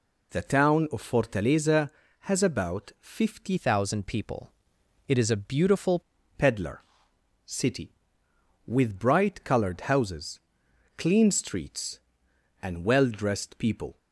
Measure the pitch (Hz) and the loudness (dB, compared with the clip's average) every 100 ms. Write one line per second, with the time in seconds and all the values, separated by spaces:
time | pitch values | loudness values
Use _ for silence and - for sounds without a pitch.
0 | _ _ _ 92 - 139 147 156 156 110 | _ _ _ -8 0 2 4 2 0 -6
1 | - 120 110 101 110 160 151 156 143 _ | -2 -2 0 -2 0 2 2 0 0 _
2 | _ _ - 190 196 117 87 92 - _ | _ _ -4 0 0 0 -4 -6 -10 _
3 | - - 226 - - 185 - 104 101 107 | -20 -4 -4 -4 -6 -2 2 2 0 -4
4 | - 110 - - - _ _ _ _ _ | -4 -6 -6 -12 -14 _ _ _ _ _
5 | - 127 107 107 101 135 185 196 - 180 | 0 2 2 0 -2 0 2 2 2 -2
6 | _ _ _ - 139 110 78 - _ _ | _ _ _ 0 2 2 -8 -8 _ _
7 | _ _ _ _ - - 131 - 85 _ | _ _ _ _ -12 -2 -2 -4 -14 _
8 | _ _ _ _ _ _ - 123 120 95 | _ _ _ _ _ _ -2 0 0 0
9 | 113 160 202 - - 123 98 87 - 139 | 2 4 2 -4 0 0 2 -4 -2 0
10 | 107 80 - - _ _ _ _ _ - | 0 -6 -12 -18 _ _ _ _ _ -6
11 | 165 208 214 - - 95 71 - - - | 2 4 4 2 -4 -8 -8 -10 -12 -14
12 | _ _ _ _ _ _ 95 85 90 135 | _ _ _ _ _ _ -8 -4 2 4
13 | 131 104 101 101 - - 117 107 71 - | 4 0 -4 -4 -8 -4 -4 -2 -8 -12
14 | _ | _